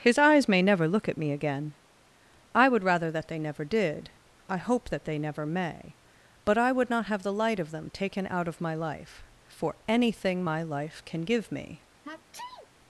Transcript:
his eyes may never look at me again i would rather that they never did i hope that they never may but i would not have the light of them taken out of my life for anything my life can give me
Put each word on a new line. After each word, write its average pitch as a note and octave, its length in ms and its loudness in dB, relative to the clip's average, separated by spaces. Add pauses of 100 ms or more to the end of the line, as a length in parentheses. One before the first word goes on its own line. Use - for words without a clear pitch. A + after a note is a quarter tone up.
his A#3+ 160 4
eyes D4 320 8
may F#3 140 6
never F#3 240 4
look G3+ 200 0
at D#3+ 100 -2
me D3+ 140 -2
again C#3+ 440 -4 (800)
i B3 140 6
would A3+ 140 2
rather F3 280 2
that D#3 160 -6
they E3 100 -8
never D#3 260 -6
did E3 460 -2 (400)
i F#3+ 80 -2
hope A#3+ 320 -2
that D3 160 -4
they D#3 140 -4
never D3+ 280 -4
may E3 500 -6 (500)
but G#3 120 4
i B3 140 2
would B3+ 180 0
not A#3 180 -2
have G3+ 140 -2
the G3 120 -2
light A3 260 0
of D#3 100 -4
them D#3 200 -10
taken G3 400 -4
out F3 160 -2
of E3 140 -8
my D#3+ 160 -4
life D#3+ 480 -8 (240)
for - 260 -4 (140)
anything G#3+ 560 0
my D#3+ 200 -2
life D3+ 440 -6
can E3 180 -6
give A3 260 0
me - 320 -10 (1080)